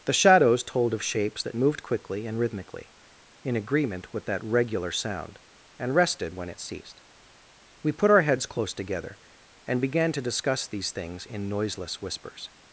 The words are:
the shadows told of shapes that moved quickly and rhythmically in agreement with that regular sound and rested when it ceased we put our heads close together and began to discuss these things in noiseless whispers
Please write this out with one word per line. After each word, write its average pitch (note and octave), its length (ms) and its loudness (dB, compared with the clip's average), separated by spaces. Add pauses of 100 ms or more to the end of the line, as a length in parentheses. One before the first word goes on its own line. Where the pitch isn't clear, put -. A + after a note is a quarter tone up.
the C#3 80 2
shadows D3 500 8
told A#2+ 300 2
of G#2+ 100 -4
shapes G#2+ 400 -2
that - 140 -8
moved C#3 280 2
quickly G#2+ 420 -4
and A2+ 140 -4
rhythmically A2 520 -4 (520)
in B2 140 -2
agreement A2 560 -2
with G#2+ 140 -6
that G2 160 -2
regular A2 480 0
sound F2 480 -6 (400)
and B2 160 -4
rested G2+ 400 0
when F2+ 140 -8
it F2 120 -12
ceased - 400 -14 (840)
we D3+ 100 0
put G3+ 180 2
our G3+ 100 8
heads C#3+ 260 0
close A2 260 -4
together F#2 460 -6 (480)
and B2+ 140 0
began D#3 320 0
to D3 80 -4
discuss B2+ 460 -2
these G2+ 240 -6
things F2+ 340 -8
in G2+ 240 -6
noiseless G2+ 520 -4
whispers - 480 -10 (240)